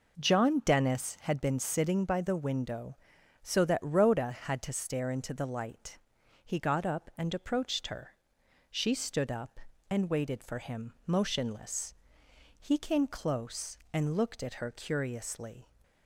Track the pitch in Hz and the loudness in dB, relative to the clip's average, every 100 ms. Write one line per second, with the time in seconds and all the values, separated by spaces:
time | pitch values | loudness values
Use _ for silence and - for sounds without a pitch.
0 | _ - - 185 262 302 - 139 135 127 | _ -4 4 6 6 4 4 4 4 2
1 | - - - 147 139 131 - - 160 190 | -4 -8 -2 0 2 0 0 0 2 2
2 | 190 185 180 180 139 135 123 117 123 135 | 2 0 0 0 0 0 -2 -6 -8 -14
3 | _ - _ _ - 196 170 175 147 160 | _ -20 _ _ 0 2 4 2 2 6
4 | 220 185 123 120 - 135 - - - 131 | 6 6 0 -6 -4 -4 -2 -6 -4 -2
5 | 127 131 131 135 135 123 113 - - - | 0 -2 -4 -4 -2 -2 -6 -10 -18 -20
6 | _ _ _ _ - 175 147 151 190 156 | _ _ _ _ -4 -2 2 2 0 -2
7 | - - 165 180 - 247 262 - - - | -6 -4 -4 -4 0 -2 0 -4 -4 -10
8 | 123 _ _ _ _ _ _ - 220 262 | -10 _ _ _ _ _ _ -2 0 0
9 | - - 135 117 123 - - - _ 202 | 0 0 0 -2 -8 -12 -16 -20 _ 0
10 | 185 156 143 127 - 120 - 117 117 - | 2 0 0 -4 -4 -8 -6 -8 -8 -10
11 | - 180 208 - 120 107 - - - - | 0 2 2 0 -2 -4 -8 -8 -8 -14
12 | _ - - - - - - 294 - 302 | _ -20 -20 -20 -20 -20 0 0 2 2
13 | 277 - 165 127 117 - - - - 160 | 2 0 -2 -2 -4 -8 -10 -12 -4 0
14 | 151 165 226 - 127 - 120 - - 147 | 2 2 0 -2 -8 -4 -6 -6 -2 0
15 | 131 120 - - 113 127 - _ _ _ | 0 -4 -8 -10 -10 -14 -20 _ _ _